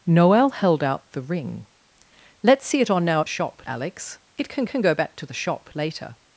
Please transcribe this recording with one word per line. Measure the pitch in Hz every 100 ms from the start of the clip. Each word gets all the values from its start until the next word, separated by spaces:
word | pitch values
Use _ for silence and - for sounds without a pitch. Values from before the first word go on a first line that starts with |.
| -
Noel | 170 175 214 269
held | - 190 156
out | 139 135 _
the | 143
ring. | 127 175 120 113 107 _ _ _ _ _ _ _
"Let's | 214 269
see | - 285
it | 214
on | 180
now | 175 160
at | 160
shop, | - 156 - -
Alex. | 117 151 - - - _ -
It | -
can | -
can | 240 277
go | 190
back | 156 156 -
to | 147
the |
shop | 131 - 151 - 151
later." | 156 - - 117 _